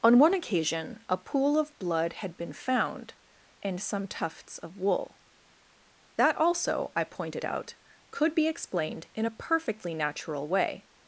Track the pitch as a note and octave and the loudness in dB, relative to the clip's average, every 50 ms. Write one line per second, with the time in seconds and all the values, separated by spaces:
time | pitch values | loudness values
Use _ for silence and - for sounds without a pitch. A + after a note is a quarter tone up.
0 | - A3+ A#3+ A#3+ C#4+ E4+ F#4+ F4+ - - G#3 E3 D#3+ - E3+ E3 D#3+ - - - | 8 8 8 8 8 6 4 0 -2 -2 -2 0 0 0 -2 -4 -6 -8 -12 -14
1 | - - F#3 F#3 - - - C4+ C4+ C#4+ D4 D#4 D4+ D4+ - _ F#3+ F3 E3 D#3+ | -2 -2 -2 -2 -2 -2 0 2 2 4 2 2 0 -2 -6 _ -4 0 0 0
2 | E3 E3+ - - - F3+ E3+ - E3+ F3 E3+ - - - B3+ A#3 E3+ D3 - - | 0 -2 -2 -6 -8 -8 -6 -8 -8 -8 -8 -6 -2 0 2 2 0 -2 -4 -10
3 | - - - _ _ _ - - - - _ _ - G3 F#3 F3+ - - - G3 | -12 -14 -18 _ _ _ -20 -20 -20 -20 _ _ -4 -4 -2 -2 -2 -2 -2 -2
4 | G3 F#3+ - - F#3 D#3+ - - - - - - - E3 F#3 G3+ F3+ G3+ F#3 - | -4 -4 -4 -4 -4 -4 -4 -10 -14 -12 -12 -10 -10 -12 -8 0 2 2 2 2
5 | - - - - _ _ _ _ _ _ - _ _ _ _ _ _ _ _ _ | 0 -6 -12 -20 _ _ _ _ _ _ -20 _ _ _ _ _ _ _ _ _
6 | _ _ _ - B3 D#4 - - D#4 F4 E4+ - - - - C3+ C#3+ - - E3+ | _ _ _ 2 4 4 4 4 2 2 2 2 0 0 0 -2 -2 -2 -2 -4
7 | E3 - - - E3+ E3 - C#3 - - - C3+ - - - - _ - - - | -4 -4 -6 -8 -6 -6 -4 -4 -4 -4 -4 -4 -6 -8 -16 -18 _ -20 -20 -20
8 | _ _ - - D4 D#4+ E4 E4 D4+ D#4+ D#4+ - - - - F3 D#3 D#3+ - E3 | _ _ -2 0 0 2 2 2 0 0 0 -2 -4 -2 -2 -2 -2 -2 -6 -8
9 | - - _ A3 A3 A3+ A3+ - - - E4 D#4+ - - G#3 G#3+ - F3 E3 D#3+ | -12 -10 _ -2 -2 -2 -4 -8 -2 0 0 0 0 -4 -6 -4 -6 -6 -2 -2
10 | D3+ D3 D3 - - - D3+ C#3+ C#3+ D3 F3 G3 E3 - - - - _ _ _ | -2 -2 -2 -6 -6 -4 -4 -4 -2 0 2 2 2 0 -2 -8 -14 _ _ _
11 | _ | _